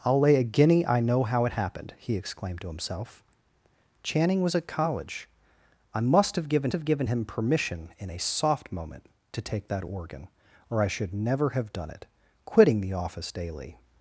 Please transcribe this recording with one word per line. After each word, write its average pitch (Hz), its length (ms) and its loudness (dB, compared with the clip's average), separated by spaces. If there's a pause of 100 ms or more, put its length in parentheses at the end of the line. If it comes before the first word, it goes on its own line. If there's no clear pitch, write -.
"I'll 131 160 2
lay 147 160 6
a 131 80 2
guinea 151 420 4
I 123 140 2
know 120 240 2
how 120 220 2
it 117 80 -2
happened!" - 440 -4
he - 180 -4
exclaimed 90 460 -8
to 92 60 -8
himself. 87 560 -10 (800)
"Channing 180 380 2
was 175 140 0
at 165 120 -2
college - 640 -4 (640)
I 110 60 -2
must 147 360 4
have 160 140 -4
given 139 220 0
have 165 140 -4
given 143 220 0
him 117 180 0
permission 110 760 -2
in 95 120 -8
a 85 80 -10
soft - 520 -2
moment 80 360 -8 (260)
to - 80 -6
take 104 280 -6
that 95 160 -2
organ, 85 440 -10 (400)
or 113 140 2
I 98 60 4
should 95 260 -4
never 127 360 0
have 120 220 -4
done 80 180 -6
it, - 160 -18 (380)
quitting 139 360 6
the 95 120 -2
office 85 400 -4
daily! 78 460 -8 (220)